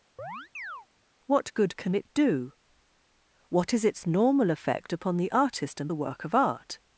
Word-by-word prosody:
What 280 0 +2
good 200 -4 +1
can 190 -2 -3
it 200 - -1
do? 145 - +2 1.0
What 180 +3 +1
is 235 -2 +2
its 210 - 0
normal 225 +5 +4
effect 160 +3 -3
upon 175 +1 -2
the 180 +2 -1
artist 235 - +1
and 145 - -5
the 170 - -3
work 145 -1 -6
of - - -9
art? - - +1
185 Hz, 155 wpm, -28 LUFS, 165-240 Hz, 1.0 s, normal